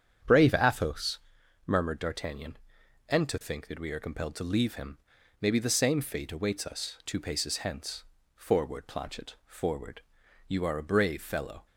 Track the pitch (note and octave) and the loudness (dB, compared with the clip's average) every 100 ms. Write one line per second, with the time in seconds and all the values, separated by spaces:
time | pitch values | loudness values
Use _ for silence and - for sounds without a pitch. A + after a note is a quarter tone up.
0 | _ _ - C3 D3+ - B2 - D#2 - | _ _ 6 8 10 6 2 2 -2 -2
1 | - - - _ _ _ - F#2 E2+ D#2 | -6 -6 -14 _ _ _ 0 0 2 -4
2 | E2+ - E2 D2 D2+ - - - _ _ | -4 -4 -8 -8 -12 -14 -20 -20 _ _
3 | - D#3 D3+ - - D2 - D#2+ E2 D#2 | 0 0 2 -4 -4 -8 -6 -8 -6 -6
4 | E2 D2+ E2 - F2 G#2 A#2 - C#2 C#2 | -6 -4 -6 -4 0 2 0 -2 -10 -12
5 | _ _ _ _ G#2 A2+ A#2 - B2 D3+ | _ _ _ _ 2 2 2 2 4 2
6 | - D2+ D2 D#2 G#2 G2+ - - - - | 0 -6 -6 -2 -2 -2 -8 -8 -10 -10
7 | - B2 F2 D2+ - - G2 C#2 - - | -6 -4 -4 -4 -4 -4 -4 -6 -10 -12
8 | - _ _ _ - F#2 D2 - - - | -16 _ _ _ 2 2 2 -8 -8 -10
9 | - - - - _ - F2 D2 - - | -8 -10 -14 -20 _ -2 -2 -2 -8 -16
10 | _ _ _ - - F#2+ F2 D2+ D2+ G2+ | _ _ _ -20 -4 -2 0 -2 2 4
11 | G2 C#2+ - D#2+ C#2+ - - | 4 0 -6 -6 -6 -12 -18